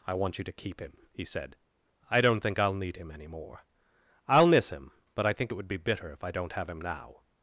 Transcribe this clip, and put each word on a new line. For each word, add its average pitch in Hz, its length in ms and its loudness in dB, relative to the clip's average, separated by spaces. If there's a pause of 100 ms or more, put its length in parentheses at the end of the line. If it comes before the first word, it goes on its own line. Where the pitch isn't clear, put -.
"I 92 60 -2
want 92 240 -2
you 98 60 -6
to - 80 -6
keep - 280 -12
him," - 180 -14 (160)
he 92 120 -8
said. 67 300 -8 (540)
"I 120 120 4
don't 117 200 4
think 104 180 -2
I'll 101 140 2
need 95 240 -6
him 82 140 -12
any 76 160 -14
more. 80 380 -14 (600)
I'll 151 200 10
miss 160 220 6
him, 69 220 -12 (240)
but 104 100 0
I 104 80 4
think 120 200 -4
it 104 40 -4
would 92 140 -10
be 95 80 -4
bitter 90 360 -4
if - 100 -14
I 90 80 -6
don't 87 220 -6
have 90 160 -6
him 82 120 -10
now. 78 420 -10 (200)